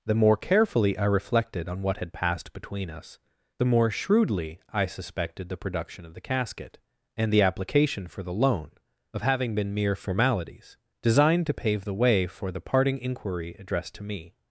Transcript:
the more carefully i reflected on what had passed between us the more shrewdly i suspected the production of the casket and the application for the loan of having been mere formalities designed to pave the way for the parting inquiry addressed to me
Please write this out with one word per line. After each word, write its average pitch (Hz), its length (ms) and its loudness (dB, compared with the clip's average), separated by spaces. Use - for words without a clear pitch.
the 110 120 0
more 107 220 6
carefully 123 600 2
i 101 80 0
reflected 101 640 0
on 92 140 -6
what 95 140 0
had 90 160 -8
passed 87 400 -4
between 98 360 -8
us - 300 -16
the 123 60 2
more 117 260 4
shrewdly 110 680 0
i 101 180 0
suspected 87 640 -6
the 92 120 -6
production 90 440 -6
of 82 100 -18
the - 120 -16
casket - 520 -6
and 113 160 0
the 104 120 6
application 95 640 0
for - 160 -10
the 90 100 -6
loan 104 380 0
of - 80 -6
having 127 320 0
been 101 220 -2
mere 101 200 2
formalities 101 840 -2
designed 151 440 4
to - 60 -2
pave 107 320 -2
the 101 80 -4
way 104 320 2
for 92 260 -6
the 90 100 -8
parting 135 360 0
inquiry 95 600 -6
addressed 95 360 -4
to - 80 -12
me 92 300 -8